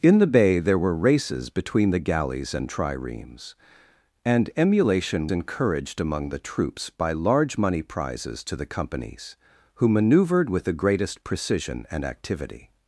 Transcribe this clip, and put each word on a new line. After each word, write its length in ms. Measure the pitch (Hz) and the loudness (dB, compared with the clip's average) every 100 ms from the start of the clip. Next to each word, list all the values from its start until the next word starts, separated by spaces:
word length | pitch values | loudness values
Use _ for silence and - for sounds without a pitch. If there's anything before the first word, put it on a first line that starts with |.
In 140 | 160 214 | 8 8
the 100 | 185 | 6
bay 320 | 123 98 90 | 6 6 4
there 200 | 85 95 | 2 2
were 160 | 92 | 2
races 540 | 82 107 143 - 64 60 | 2 2 2 0 -8 -4
between 400 | 92 - 110 101 | -6 0 2 2
the 80 | 90 | 2
galleys 560 | 76 80 69 65 67 | 0 -2 -2 -6 -6
and 120 | 71 65 | -6 -6
triremes, 840 | - 76 67 64 57 60 60 - - _ _ _ _ _ _ | -4 -6 -4 -8 -10 -14 -18 -20 -20 _ _ _ _ _ _
and 240 | 120 120 110 - | 0 2 0 0
emulation 720 | 175 208 139 95 - 90 78 | 2 4 4 2 0 -4 -2
encouraged 720 | 87 82 - 123 76 69 - | -2 -4 -4 -2 -2 -4 -6
among 300 | 82 76 73 | -4 -2 -4
the 100 | 69 | -8
troops 500 | - - 78 - - | -6 -2 -2 -4 -16
by 220 | - 82 | -4 -4
large 440 | 80 90 135 151 - | 0 0 2 0 0
money 280 | 101 85 | 0 -2
prizes 600 | - - 69 60 65 57 - | -4 -8 -6 -8 -10 -10 -10
to 100 | 67 | -8
the 100 | 73 | -8
companies 680 | - 76 69 55 - - - _ _ _ _ | -6 -6 -6 -10 -14 -20 -20 _ _ _ _
who 120 | 120 | 2
maneuvered 640 | 107 107 160 175 180 156 | 4 6 4 4 2 2
with 160 | 90 | -2
the 80 | 95 | -2
greatest 500 | 80 98 101 98 - | 0 0 2 -2 -6
precision 640 | - 92 - 95 - 60 58 | -8 -6 -2 -4 -4 -10 -8
and 140 | 80 | -6
activity. 680 | 69 64 - 85 65 50 - _ | -6 -10 -8 -8 -8 -12 -20 _